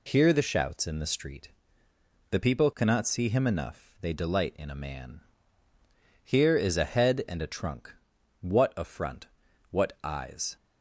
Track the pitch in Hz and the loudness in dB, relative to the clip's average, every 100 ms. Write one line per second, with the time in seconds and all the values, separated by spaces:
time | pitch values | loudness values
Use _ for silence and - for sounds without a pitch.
0 | - 131 160 147 - - 67 - - 78 | 2 4 6 4 2 0 -2 -4 -4 -4
1 | 76 - 69 69 - _ _ _ _ _ | -4 -6 -8 -14 -18 _ _ _ _ _
2 | _ _ _ 95 123 131 151 - 110 113 | _ _ _ 0 2 4 2 4 2 2
3 | - - 120 123 131 90 60 - - _ | 0 -2 0 2 2 0 -4 -10 -20 _
4 | 85 78 82 95 82 - 76 71 69 67 | -6 -4 0 0 -2 -6 -12 -10 -10 -10
5 | 64 78 _ _ _ _ _ _ _ _ | -14 -18 _ _ _ _ _ _ _ _
6 | _ _ - 131 151 156 98 82 76 120 | _ _ 0 4 4 4 2 0 0 4
7 | 123 131 - 85 76 - 87 64 - - | 2 2 -4 -6 -6 -4 -6 -6 -14 -20
8 | _ _ _ _ 90 104 131 - 85 - | _ _ _ _ 0 2 2 0 -10 -6
9 | 78 64 - _ _ _ _ 95 92 - | -6 -6 -20 _ _ _ _ 0 0 -2
10 | 76 76 65 - - - _ _ | -8 -6 -8 -8 -10 -10 _ _